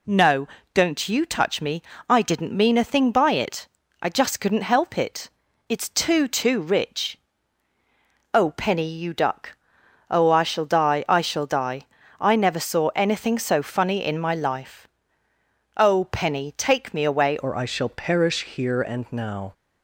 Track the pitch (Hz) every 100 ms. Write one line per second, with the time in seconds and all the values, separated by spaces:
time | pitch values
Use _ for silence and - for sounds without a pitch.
0 | - 196 165 139 139 - _ - 180 147
1 | - 233 330 - 123 - 147 160 - -
2 | - 247 - 165 165 190 226 233 233 285
3 | 262 233 302 170 117 - - _ _ _
4 | 175 - 262 - 202 214 190 247 349 -
5 | 123 - - _ _ _ _ 226 - -
6 | - 330 277 - 233 254 156 190 - -
7 | - - _ _ _ _ _ _ _ _
8 | _ _ _ 233 165 - - 170 160 165
9 | 170 160 143 - - - _ _ _ _
10 | _ 170 165 160 165 - 151 170 151 147
11 | - 175 160 160 143 139 127 131 - _
12 | - _ 202 220 190 165 - 175 156 -
13 | 202 214 233 226 - 160 - - 180 196
14 | 151 156 165 165 143 131 131 - _ _
15 | _ _ _ _ _ _ _ - 208 190
16 | 185 - 170 139 143 - - 269 - 160
17 | 147 143 143 151 135 - - - 123 -
18 | - 175 170 - - - 127 123 123 120
19 | 120 120 113 101 98 _ _ _